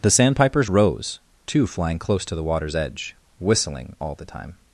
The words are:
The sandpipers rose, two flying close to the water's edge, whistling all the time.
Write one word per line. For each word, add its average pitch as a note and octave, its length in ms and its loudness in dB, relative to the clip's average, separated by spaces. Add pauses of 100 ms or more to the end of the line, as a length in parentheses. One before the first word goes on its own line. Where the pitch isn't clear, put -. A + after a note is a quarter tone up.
The G#2 100 4
sandpipers C3+ 600 4
rose, F#2+ 500 2 (260)
two C#3+ 200 2
flying E2 320 -2
close G2 280 -2
to E2+ 100 -8
the D#2+ 80 -4
water's D#2 300 -2
edge, D2+ 420 -6 (220)
whistling D#2 640 -2
all D2+ 140 -6
the D2+ 100 -14
time. - 320 -14 (180)